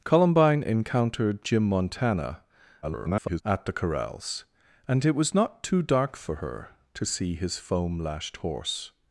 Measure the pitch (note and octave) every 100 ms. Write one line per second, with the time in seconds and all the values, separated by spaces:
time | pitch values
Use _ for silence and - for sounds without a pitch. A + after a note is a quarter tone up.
0 | - D#3+ F3+ E3 D#3 D3 - A2+ A2 B2+
1 | A#2 - G#2+ G#2 - A2+ G#2+ F#2+ F#2 -
2 | A#2+ F#2+ C2 D2 _ _ - _ D#2+ B1
3 | G1+ G2+ - E2+ G#2+ G2 - - F2+ D2
4 | G#1+ - - - - _ _ _ - C3
5 | D3+ C#3+ D#3 F#3+ A3 - - F#3 D#3 C3
6 | C#3 - - D2+ C#2+ A1+ - _ _ -
7 | G#2 - F#2 E2 F2+ - - F2+ F2 E2+
8 | D#2+ D2+ - - F2 B1+ - - - _
9 | _